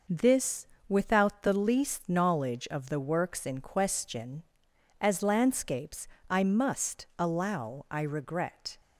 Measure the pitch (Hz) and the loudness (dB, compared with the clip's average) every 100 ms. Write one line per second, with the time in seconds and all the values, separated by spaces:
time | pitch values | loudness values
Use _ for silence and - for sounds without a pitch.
0 | - 170 240 262 - - - - - 196 | -4 2 6 6 2 -6 -12 -20 0 0
1 | - 214 202 - 202 196 208 247 277 - | 4 4 4 2 0 2 2 2 0 -4
2 | - 175 180 165 131 120 - 147 131 147 | -2 2 2 2 -2 -4 -6 -8 -4 -4
3 | 135 165 180 - - 131 - 190 190 - | 0 0 0 -4 -6 -6 -4 -2 0 -2
4 | - 117 120 143 - _ _ _ _ _ | -6 -10 -8 -12 -14 _ _ _ _ _
5 | 208 185 202 214 254 - - 127 151 - | 0 2 2 4 4 2 -4 -6 -6 -14
6 | - - - 185 196 208 269 156 - - | -16 -18 -2 0 2 2 0 -2 -6 -8
7 | - - 175 165 196 190 113 135 - 151 | -16 -4 -2 0 -2 -4 -6 -10 -6 -4
8 | 151 151 127 170 147 _ - - _ | -2 -4 -4 -4 -4 _ -14 -14 _